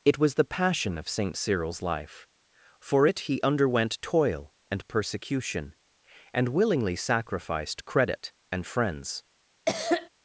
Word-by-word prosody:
It 145 +1 +6
was 150 -1 +4
the 150 -1 +3
passion 175 - +1
of 75 - -6
Saint 100 -4 -2
Cyril's 85 -5 -1
life; 80 -5 -5 0.5
for 140 +1 +5
it 190 +5 +5
he 140 -3 -2
underwent 130 -5 +3
toil 85 - +1 0.2
and - - -5
persecution, 90 - -3 0.6
and 125 0 +3
willingly 140 - +3
sacrificed 90 - -2
credit - - +1 0.2
and 90 -2 -3
friends. 90 - -2
115 Hz, 125 wpm, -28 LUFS, 85-140 Hz, 0.6 s, It